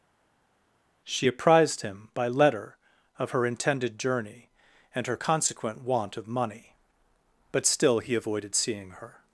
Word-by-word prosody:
She 130 - 0
apprised 160 +5 +5
him, 105 0 -11
by 120 -1 -1
letter, 135 -4 +2 0.4
of - - -4
her 120 - +1
intended 120 -2 -1
journey, 120 -1 -4 0.4
and - - -4
her - - -2
consequent 150 -8 -1
want 120 -5 -2
of 110 - -10
money; 115 -2 -6 0.8
but - - 0
still 115 -2 +5
he 115 +4 -5
avoided 105 -2 -4
seeing 100 -3 0
her. 90 - -18
120 Hz, 135 wpm, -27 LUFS, 105-130 Hz, 0.8 s, apprised